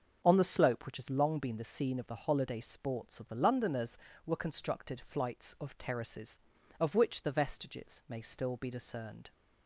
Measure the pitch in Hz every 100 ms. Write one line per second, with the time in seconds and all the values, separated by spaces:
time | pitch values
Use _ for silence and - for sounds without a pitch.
0 | _ _ 175 190 180 - 147 113 - -
1 | - 135 147 156 131 110 117 - 135 127
2 | 117 113 - 147 127 117 - - 139 123
3 | - - 113 113 180 262 214 131 117 -
4 | - - - 160 165 - - - - 131
5 | - 147 123 - - - 143 - - 120
6 | 113 - 110 - _ _ _ - 160 202
7 | 240 - 151 135 143 - - - - -
8 | - 117 - - 127 123 127 120 - 117
9 | 110 110 - _ _ _